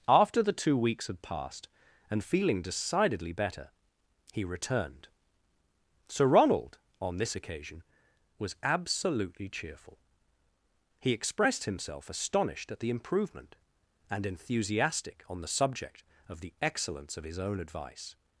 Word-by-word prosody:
After 210 +3 +8
the 205 -2 +2
two 155 -5 +3
weeks 115 -3 +1
had 95 -6 -8
passed, - - -8 0.4
and 105 -1 -1
feeling 170 - +2
decidedly 85 -2 +1
better, 100 +2 -4 0.6
he 110 - -2
returned. 90 -1 -3 1.0
Sir - - +4
Ronald - - +7 0.2
on 90 -2 -4
this - - -1
occasion 75 +3 -10 0.6
was - - -5
absolutely 145 - 0
cheerful. 95 - -11 1.0
He 130 - +2
expressed 215 - +2
himself 85 -8 -6
astonished - - -1
at - - -8
the 115 - -2
improvement, 150 - -2 0.5
and 100 0 -3
enthusiastic 105 +3 0
on 90 -1 -8
the 85 - -10
subject 135 -3 0 0.2
of - - -13
the - - -12
excellence 70 +2 -2
of 85 - -10
his 80 +3 -9
own 100 +1 -3
advice. 85 -3 -10
100 Hz, 125 wpm, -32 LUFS, 90-130 Hz, 1.0 s, After